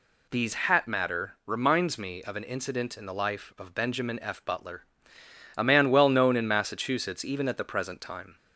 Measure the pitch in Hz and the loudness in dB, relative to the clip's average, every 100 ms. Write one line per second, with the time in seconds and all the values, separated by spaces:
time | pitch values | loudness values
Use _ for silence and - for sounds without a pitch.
0 | _ _ _ 123 117 - - 175 - 104 | _ _ _ -2 -2 -2 2 2 2 -2
1 | 87 87 98 - - 113 135 160 175 123 | -2 -2 -6 -10 -6 0 2 2 0 -4
2 | 95 90 104 101 104 127 - 123 120 110 | -8 -8 -8 -8 -8 -8 -4 -4 -4 -8
3 | 101 95 101 104 - - 92 90 120 123 | -8 -4 -2 -4 -12 -18 -8 -4 -2 -2
4 | 120 117 107 - - 90 90 90 _ _ | -4 -4 -6 -6 -6 -6 -6 -12 _ _
5 | _ - - - - - 123 143 139 135 | _ -20 -20 -20 -12 -2 4 6 8 8
6 | 143 131 127 123 110 104 101 - - 127 | 8 8 6 4 2 0 0 -6 -4 -4
7 | - 90 92 139 139 113 - 104 92 90 | -4 -6 -6 -2 -2 -4 -4 -4 -4 -8
8 | - 90 95 - _ | -10 -12 -12 -20 _